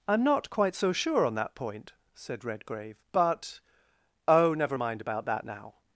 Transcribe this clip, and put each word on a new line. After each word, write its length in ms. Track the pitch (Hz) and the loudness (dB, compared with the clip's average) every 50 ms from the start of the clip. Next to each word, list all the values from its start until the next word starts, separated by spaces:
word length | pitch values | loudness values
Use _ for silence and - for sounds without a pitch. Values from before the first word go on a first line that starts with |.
| _ | _
"I'm 160 | - 208 220 247 | 0 2 2 4
not 260 | 294 285 - - - | 4 2 2 0 -4
quite 260 | - - 202 190 - | 0 2 2 2 2
so 160 | - 202 185 | 0 0 0
sure 340 | 175 - - 320 320 262 165 | 0 0 -2 0 2 2 2
on 100 | 120 110 | 2 0
that 200 | 110 107 - _ | -2 -4 -4 _
point," 380 | - 135 110 101 110 - - _ _ _ _ _ | -8 -8 -8 -8 -10 -16 -18 _ _ _ _ _
said 280 | - - - 127 107 117 | -18 -12 -12 -10 -8 -8
Redgrave, 540 | 117 107 104 - - 113 107 107 110 107 _ _ _ | -10 -10 -10 -10 -10 -10 -10 -10 -12 -16 _ _ _
"but" 480 | - 190 175 170 165 - - - - - _ _ _ _ _ _ _ _ _ _ _ _ _ | 2 2 4 4 2 -2 -6 -16 -16 -18 _ _ _ _ _ _ _ _ _ _ _ _ _
"Oh, 260 | - 160 165 170 165 156 | 6 6 6 6 4 2
never 240 | 156 151 127 139 | 0 -2 -2 -2
mind 260 | 131 120 117 113 107 | -2 -2 -4 -4 -6
about 240 | - - 110 107 107 | -4 -4 -4 -4 -2
that 220 | 117 110 110 - | -2 -4 -4 -4
now!" 300 | 113 104 101 107 110 _ _ _ _ _ | -10 -12 -12 -14 -18 _ _ _ _ _